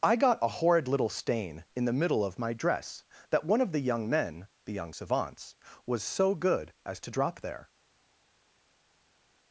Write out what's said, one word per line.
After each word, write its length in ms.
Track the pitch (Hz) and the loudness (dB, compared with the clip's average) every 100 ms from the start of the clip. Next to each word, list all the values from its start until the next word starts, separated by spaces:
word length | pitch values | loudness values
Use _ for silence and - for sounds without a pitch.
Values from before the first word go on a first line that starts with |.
I 120 | 165 | 4
got 240 | 226 262 - | 6 4 4
a 60 | 117 | 0
horrid 400 | - 170 170 127 | 2 4 4 4
little 220 | 131 113 | 2 0
stain 560 | - - 117 92 78 - | 0 -2 -2 -2 -10 -10
in 100 | - | -2
the 80 | 123 | 0
middle 320 | 120 170 123 | 2 2 2
of 140 | 98 87 | 0 -2
my 140 | 117 | -6
dress 500 | 117 165 92 - - _ - - | -2 0 -2 -4 -16 _ -20 -2
that 160 | 147 | 0
one 160 | 151 233 | 2 2
of 100 | 233 | 2
the 80 | 151 | 0
young 300 | 127 117 110 | 0 0 0
men 380 | 151 101 80 95 _ | 0 -2 -8 -16 _
the 80 | - | -8
young 220 | 101 85 | -6 -6
savants 640 | - 90 131 76 65 - - - - | -10 -2 -2 -2 -10 -20 -20 -20 -16
was 200 | - 120 | -4 -4
so 300 | - - 190 | -2 0 0
good 380 | 180 180 131 78 - | 2 0 0 -2 -12
as 160 | - 101 | -10 -8
to 100 | - | -6
drop 300 | 120 143 - | -2 -2 -2
there. 280 | 90 62 - _ _ _ _ _ _ _ _ _ _ _ _ _ _ _ _ _ _ | -10 -10 -16 _ _ _ _ _ _ _ _ _ _ _ _ _ _ _ _ _ _